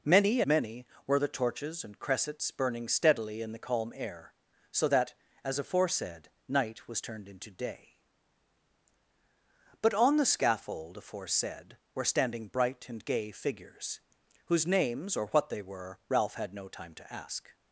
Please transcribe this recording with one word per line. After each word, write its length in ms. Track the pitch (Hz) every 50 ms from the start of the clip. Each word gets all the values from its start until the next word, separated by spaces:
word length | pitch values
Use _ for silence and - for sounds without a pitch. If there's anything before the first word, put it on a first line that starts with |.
| _
Many 380 | 143 170 202 196 202 233 254 196
many 400 | 139 151 156 123 107 113 123 127 _ - - _
were 140 | - 139 139
the 100 | 143 139
torches 540 | - - 127 120 117 - 139 156 165 165 -
and 160 | 104 104 _
cressets 520 | - - 135 117 - 151 151 - - -
burning 380 | - - 135 127 117 117 120 110
steadily 520 | - - - 160 147 120 110 107 107 110
in 120 | 113 110 110
the 60 | 110
calm 340 | - - 127 113 110 117 117
air, 380 | 135 127 104 87 82 82 - _ _ _ _ _ _ _ _
so 180 | - - 160 143
that, 240 | 139 127 127 - - _ _ _ _ _ -
as 120 | 135 135
aforesaid, 680 | 139 135 - - 180 185 170 - - 110 90 82 82 - - _ _ _
night 400 | - 135 139 123 110 110 - -
was 120 | - 117 -
turned 280 | - - 113 110 98
into 220 | 98 98 92 - 107
day. 500 | 92 - 123 117 95 - - _ _ _ _ _ _ _ _ _ _ _ _ _ _ _ _ _ _ _ _ _ _ _ _ _ _ _ _ _ _ _ _ _ _ _ _ _ - _
But 140 | - 220 220
on 240 | 202 233 269 294
the 80 | 302 277
scaffold 720 | - - - 135 120 113 104 - - 95 80 80 82 92
aforesaid 800 | 101 - - - 101 95 92 - - - 104 80 - 92 - 120 _ _ _ _
were 100 | 131 127
standing 440 | - - 156 131 120 117 117 110
bright 420 | 101 - 127 123 123 135 _ - -
and 140 | 117 110 -
gay 260 | - 131 117 107 107
figures, 680 | 101 - - 147 120 92 87 - - - - - - - _ _ _ _ _ _ _ _ _
whose 180 | _ 170 165 147
names 500 | 165 190 190 151 123 117 131 170 202 -
or 120 | 120 107
what 220 | - - 156 143 -
they 120 | 117 107
were 380 | 95 92 98 92 90 92 95 _ _ _
Ralph 240 | 131 123 107 104 -
had 200 | - 110 92 95
no 140 | 101 98
time 260 | 98 - - 85 85 82
to 180 | - 98 - 123
ask. 400 | 101 80 76 - - _ - - _ _ _